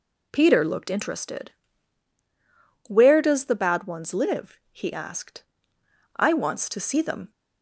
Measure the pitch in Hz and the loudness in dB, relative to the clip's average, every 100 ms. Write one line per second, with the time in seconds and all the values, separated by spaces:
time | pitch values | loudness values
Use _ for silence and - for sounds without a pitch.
0 | _ _ _ - 320 202 156 160 - 202 | _ _ _ 2 4 4 2 -4 -6 -6
1 | - 160 - - - _ _ _ _ _ | -6 -10 -10 -12 -12 _ _ _ _ _
2 | _ _ _ _ _ _ _ _ - 208 | _ _ _ _ _ _ _ _ 0 6
3 | 254 311 302 277 277 226 240 240 196 165 | 8 6 4 0 -2 -2 0 -2 -4 -10
4 | 165 185 311 311 - _ _ - - 160 | -6 -4 -2 -4 -8 _ _ -10 -8 -8
5 | - - - - _ _ _ _ _ _ | -10 -12 -14 -20 _ _ _ _ _ _
6 | _ - 247 330 151 196 - 202 - 285 | _ 0 0 2 -2 -4 -8 -8 -4 -4
7 | 320 - - _ _ _ | -4 -8 -10 _ _ _